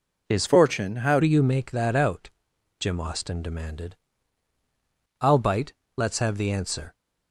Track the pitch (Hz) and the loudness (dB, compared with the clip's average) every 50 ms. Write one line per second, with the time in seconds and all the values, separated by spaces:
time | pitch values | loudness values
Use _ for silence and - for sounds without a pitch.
0 | _ _ _ _ _ _ 110 98 - - - 185 160 131 - - 101 95 110 123 | _ _ _ _ _ _ -2 -2 2 4 6 6 6 6 2 -6 -6 -6 -6 -4
1 | 117 143 147 139 156 156 151 151 139 127 127 135 127 - - 120 117 117 113 135 | 0 2 2 4 4 4 4 4 4 2 2 0 -4 -4 -4 -2 -2 0 2 2
2 | 147 117 87 - - - _ _ _ _ _ _ _ _ _ _ - 104 90 87 | 0 0 -2 -6 -14 -20 _ _ _ _ _ _ _ _ _ _ -4 -4 -2 -2
3 | 85 80 78 - - - 87 85 82 90 82 80 80 80 78 78 85 87 - _ | -4 -6 -6 -8 -6 -6 -6 -6 -6 -6 -8 -8 -8 -10 -10 -10 -12 -12 -14 _
4 | _ _ _ _ _ _ _ _ _ _ _ _ _ _ _ _ _ _ _ _ | _ _ _ _ _ _ _ _ _ _ _ _ _ _ _ _ _ _ _ _
5 | _ _ _ _ - 135 147 135 107 107 95 110 147 - _ _ _ _ _ - | _ _ _ _ 2 4 4 4 4 2 0 0 -4 -6 _ _ _ _ _ -4
6 | 113 110 - - 120 113 104 98 104 101 101 98 90 - - - 82 85 _ _ | -4 -2 -2 -2 -2 -2 -2 -2 -2 -2 -2 -2 -4 -6 -8 -10 -10 -14 _ _
7 | _ _ _ _ _ _ | _ _ _ _ _ _